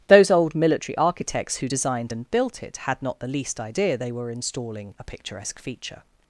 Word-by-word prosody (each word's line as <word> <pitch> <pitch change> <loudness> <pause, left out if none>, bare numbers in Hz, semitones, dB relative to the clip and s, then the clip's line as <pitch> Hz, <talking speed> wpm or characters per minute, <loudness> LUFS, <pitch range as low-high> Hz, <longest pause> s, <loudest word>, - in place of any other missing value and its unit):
Those 200 0 +11
old 170 -3 +5
military 160 0 +2
architects 170 +4 0
who 135 - -4
designed 125 -3 -1
and 115 +2 -9
built 245 +1 0
it - - -10
had 130 0 -3
not 125 -2 -6
the 120 - -7
least 135 -2 -4
idea 130 - 0
they 125 0 -5
were 120 0 -6
installing 115 -4 -7
a - - -14
picturesque - - -9
feature. - - -10
130 Hz, 190 wpm, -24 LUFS, 120-165 Hz, -, Those